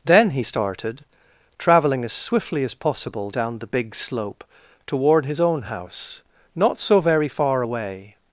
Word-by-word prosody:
Then 200 +5 +8
he 130 -2 -2
started, 110 +4 -4 0.6
traveling 150 -7 +4
as 115 - -6
swiftly 190 - -1
as 125 - -3
possible 100 0 -4
down 115 +2 -4
the 115 - -11
big 115 -4 -3
slope 110 -6 -6 0.4
toward 145 +2 +3
his 150 +3 -4
own 170 -2 +2
house, - - -9 0.3
not - - +2
so 205 -2 +5
very 160 -3 +3
far 135 -1 0
away. 105 -4 -6
135 Hz, 150 wpm, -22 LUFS, 115-160 Hz, 0.6 s, Then